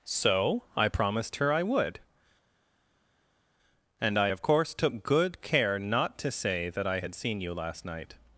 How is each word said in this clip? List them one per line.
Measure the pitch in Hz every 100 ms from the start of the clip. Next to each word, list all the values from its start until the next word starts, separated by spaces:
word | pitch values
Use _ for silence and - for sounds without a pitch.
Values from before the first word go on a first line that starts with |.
So | - - 113 95 107 233 -
I | - 107
promised | - 101 110 -
her | - 143
I | 156
would; | 190 262 85 - _ _ _ _ _ _ _ _ _ _ _ _ _ _ _ _ _ _ _ _
and | 110 104
I | 101
of | 95
course | - 151 160
took | - 156 120
good | - 147 180 170
care | - 147 104 101
not | 101 117 170 -
to | 139
say | - 104 90 87
that | 92 98
I | 95
had | 87
seen | - 120 104
you | 87
last | 87 82 -
night. | 90 82 78 - -